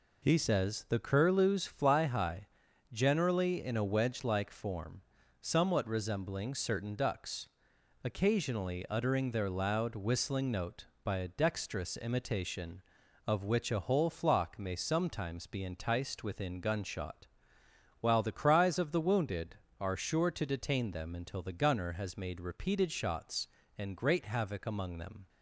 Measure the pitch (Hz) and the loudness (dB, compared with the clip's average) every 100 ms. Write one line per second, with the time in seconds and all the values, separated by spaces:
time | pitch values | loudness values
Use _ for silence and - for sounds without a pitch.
0 | _ _ 139 160 - 101 95 110 - 117 | _ _ 4 4 4 2 2 -2 -2 -2
1 | - 139 170 190 190 196 - - 139 147 | 4 4 6 6 4 2 -4 2 4 6
2 | 160 120 87 85 - _ _ _ _ 113 | 4 0 0 -2 -12 _ _ _ _ 2
3 | 135 151 175 180 180 180 - 113 101 107 | 2 4 2 2 2 0 -2 0 2 2
4 | 123 123 120 104 101 - 107 87 78 95 | 2 0 0 0 0 -6 -6 -4 -6 -14
5 | _ _ _ _ - 160 185 170 107 110 | _ _ _ _ 0 2 2 0 0 -2
6 | 104 98 95 98 110 143 - 101 101 104 | 0 -4 -4 -4 -4 -4 -2 -2 -2 0
7 | 135 - - - - _ _ _ _ _ | 0 -2 -10 -10 -12 _ _ _ _ _
8 | 123 - 196 220 139 113 92 90 - 110 | -8 0 2 2 0 -2 -2 -4 -2 0
9 | 127 131 131 113 98 92 98 110 117 110 | 2 2 0 0 0 0 2 2 0 -2
10 | 101 123 - 135 135 104 87 - - _ | 0 0 0 0 0 0 -2 -6 -20 _
11 | - 95 92 - 160 - - 101 87 - | -2 -2 -2 2 2 2 -6 -4 -4 -6
12 | 117 123 - 104 90 - 85 90 _ _ | -2 -2 0 -2 -2 -6 -8 -10 _ _
13 | _ _ - 107 101 123 - 107 - 135 | _ _ -2 -2 2 0 0 -2 2 2
14 | 165 - 165 110 85 - 98 90 - 160 | 2 0 2 2 2 -6 -6 -4 0 0
15 | 180 - 85 85 - 101 95 90 - 120 | 0 -2 -6 -6 -8 -6 -6 -6 0 0
16 | 139 - 107 - 92 90 107 107 95 - | -2 -6 -6 -6 -6 -2 -2 -2 -4 -6
17 | 78 - - _ _ _ _ _ _ _ | -8 -10 -20 _ _ _ _ _ _ _
18 | 117 113 107 - 147 160 180 165 156 165 | 2 4 2 0 4 6 4 2 0 0
19 | 160 202 135 87 82 - _ _ 95 95 | 2 2 2 -2 -4 -10 _ _ -2 -2
20 | - 160 175 - 139 139 - 135 117 82 | 0 2 0 0 -4 -2 0 0 0 -4
21 | 80 85 85 98 90 87 147 120 87 85 | -4 -6 -6 -6 -6 0 2 2 -2 -4
22 | 95 - 92 87 87 - 185 196 180 - | -6 -4 -6 -4 -6 -6 -2 0 0 0
23 | 104 80 - - - _ _ - 98 92 | -2 -2 -6 -8 -8 _ _ -8 -8 -2
24 | 131 175 104 120 101 101 - 104 92 85 | 0 0 0 -4 -2 -4 -4 -4 -4 -6
25 | 87 98 95 _ | -10 -12 -18 _